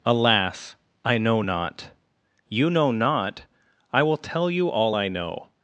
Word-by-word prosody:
"Alas! 115 -6 +2 0.3
I 120 0 +3
know 115 0 +2
not." 85 -5 -4 0.6
"You 130 +9 +1
know 155 -5 +3
not?" 115 -1 -1 0.5
"I 135 +3 +5
will 155 0 +2
tell 165 +4 -3
you 175 0 0
all 110 0 +1
I 100 -2 0
know. 90 -3 -7
115 Hz, 150 wpm, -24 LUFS, 105-150 Hz, 0.6 s, I